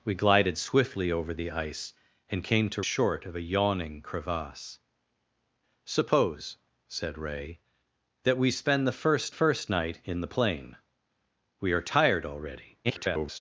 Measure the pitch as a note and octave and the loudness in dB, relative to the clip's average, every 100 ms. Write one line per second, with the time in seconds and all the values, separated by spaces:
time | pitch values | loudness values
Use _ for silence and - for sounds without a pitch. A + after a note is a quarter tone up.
0 | - F#2+ G#2 G2+ F#2 D#2+ - C3+ B2+ G2 | -2 2 6 6 6 0 2 2 2 0
1 | F2 E2+ D#2+ E2 E2+ D#2+ D#2 - - _ | 0 0 -2 -4 -4 -4 -6 -8 -12 _
2 | _ _ _ G2 - A2 G#2+ G#2 F#2+ - | _ _ _ -4 2 2 2 -2 -4 0
3 | A2+ E2+ F#2+ F2 E2+ F#2+ G2+ F#2+ D#2+ D2+ | 0 0 -6 -8 -2 2 2 2 -4 -8
4 | - F2 D2+ E2+ D2 - - - _ _ | -8 -6 -4 -4 -6 -12 -16 -18 _ _
5 | _ _ _ _ _ _ _ _ - - | _ _ _ _ _ _ _ _ -2 -2
6 | - D3 G#2 C#2+ - - _ _ _ - | 4 4 4 -2 -12 -14 _ _ _ -8
7 | E2+ D#2 D#2 D2 D2 E2 _ _ _ _ | -6 -6 -6 -6 -8 -14 _ _ _ _
8 | _ _ B2+ B2+ C3 A#2 - C#3 C3 - | _ _ 0 2 2 0 0 2 0 0
9 | D#3 D3 - - D#3 B2+ - F#2 E2 E2 | 0 2 -2 0 2 2 0 0 0 -6
10 | - F2 E2+ - A2+ D#2 B1+ - _ _ | -6 -4 -2 0 0 0 -8 -20 _ _
11 | _ _ _ _ _ _ F#2+ F2 - C#3+ | _ _ _ _ _ _ 0 0 2 2
12 | D3+ F2+ D#2+ D2 D2+ C#2 - _ A#2 - | 4 2 -2 -8 -10 -12 -18 _ -6 -2
13 | G2 D#2+ D2+ - | -2 -2 -4 -6